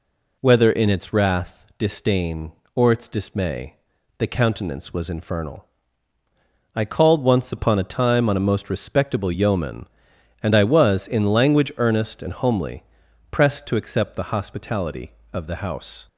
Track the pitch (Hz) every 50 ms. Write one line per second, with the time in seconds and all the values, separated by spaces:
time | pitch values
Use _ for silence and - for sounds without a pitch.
0 | _ _ _ _ _ _ _ _ - 131 123 113 117 110 - - 110 104 101 85
1 | - - - 107 101 95 92 90 87 - - _ _ _ _ _ 113 101 - -
2 | _ 113 101 92 87 82 80 80 78 78 _ _ _ _ _ 127 120 120 117 -
3 | - - - 107 - - _ 101 92 85 67 62 64 67 _ _ _ _ _ _
4 | _ _ _ _ 117 - - - 123 113 104 - 107 85 69 69 - - - 90
5 | 82 87 85 82 - - 90 85 80 73 - - _ _ _ _ _ _ _ _
6 | _ _ _ _ _ _ _ _ _ _ _ _ _ _ _ 113 110 - - -
7 | 160 160 165 156 131 127 127 127 123 - - - - 120 107 98 92 - - -
8 | 123 120 120 120 120 110 98 95 98 101 101 98 - - 98 - - - _ 143
9 | 139 - - 110 95 90 87 87 101 104 98 90 78 64 55 58 - _ _ _
10 | _ _ _ _ _ _ _ _ - 110 107 107 101 107 147 165 143 107 98 92
11 | - - 127 110 104 101 104 113 127 147 147 147 147 - - - 120 117 110 110
12 | 107 - - - - 87 87 - - 127 117 98 78 64 62 - _ _ _ _
13 | _ _ _ _ _ _ - - 147 139 - - - - 127 107 - - - 120
14 | 104 - - 95 87 - - 104 95 - - 104 - - 120 101 90 78 69 62
15 | 60 - _ _ _ _ - 92 80 76 87 - 104 92 76 62 - - - -
16 | - _ _